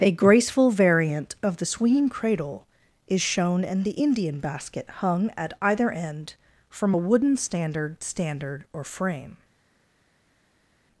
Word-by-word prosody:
A 195 - +7
graceful 230 +8 +6
variant 165 -7 +2
of 200 -4 -1
the 175 - -5
swinging 245 +10 +2
cradle 215 - -4 0.4
is 190 -1 0
shown 180 +1 +1
in 185 +1 -2
the 210 - -2
Indian 210 - -1
basket 145 0 -8
hung 190 +3 0
at 160 0 -6
either 210 +4 +2
end 155 -1 -9 0.4
from 205 -3 0
a - - +2
wooden 245 +10 +3
standard 160 -9 -4
standard 145 -4 -6
or 150 -4 -10
frame. 180 -3 -6
180 Hz, 130 wpm, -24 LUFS, 160-210 Hz, 0.4 s, A